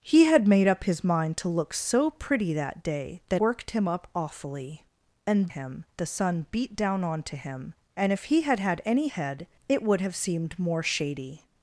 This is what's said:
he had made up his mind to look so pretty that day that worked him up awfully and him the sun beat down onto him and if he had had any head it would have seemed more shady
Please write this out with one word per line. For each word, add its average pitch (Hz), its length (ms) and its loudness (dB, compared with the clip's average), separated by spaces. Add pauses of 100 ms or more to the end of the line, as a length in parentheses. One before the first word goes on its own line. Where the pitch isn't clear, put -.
he 320 220 8
had 311 220 6
made 196 200 8
up 190 180 2
his 175 180 0
mind 160 340 0
to - 120 -4
look 165 240 -2
so 285 360 2
pretty 214 440 -2
that 151 300 -4
day 147 460 -6
that 185 120 2
worked 226 320 0
him 208 160 0
up 175 280 -4
awfully 143 720 -8 (400)
and 202 240 2
him 139 380 -10 (140)
the 170 80 -2
sun 175 460 -2
beat 226 240 -4
down 196 280 -2
onto 156 320 -6
him 135 380 -10 (220)
and 196 160 0
if 196 140 -2
he 320 160 2
had 285 180 0
had 185 260 -2
any 269 240 2
head 143 380 -6 (200)
it 269 160 2
would 202 180 2
have 185 140 -4
seemed 165 440 -4
more 165 240 -2
shady 143 680 -6 (140)